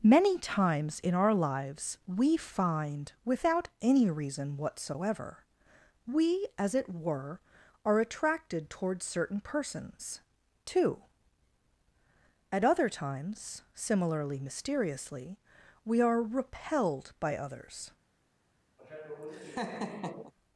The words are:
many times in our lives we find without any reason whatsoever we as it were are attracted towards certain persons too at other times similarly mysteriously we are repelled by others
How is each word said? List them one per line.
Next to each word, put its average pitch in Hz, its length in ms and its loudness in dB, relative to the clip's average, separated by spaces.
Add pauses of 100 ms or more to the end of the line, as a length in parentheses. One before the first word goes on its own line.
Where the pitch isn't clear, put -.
many 349 360 8
times 156 640 0
in 175 100 2
our 202 200 4
lives 139 640 -2 (100)
we 262 300 2
find 151 760 -2 (140)
without 330 420 2 (140)
any 247 280 6
reason 143 460 -4
whatsoever - 880 -6 (640)
we 339 400 2 (100)
as 202 160 0
it 262 140 0
were 156 520 -4 (440)
are 214 160 6
attracted 226 720 -2
towards 185 360 -4
certain 190 360 -2
persons - 800 -6 (420)
too 320 360 2 (1500)
at 190 120 2
other 247 260 4
times 143 720 -8 (120)
similarly 151 680 0
mysteriously 151 1000 -6 (480)
we 233 160 2
are 233 200 4
repelled 226 1000 -2
by 151 160 -2
others - 560 -12 (2750)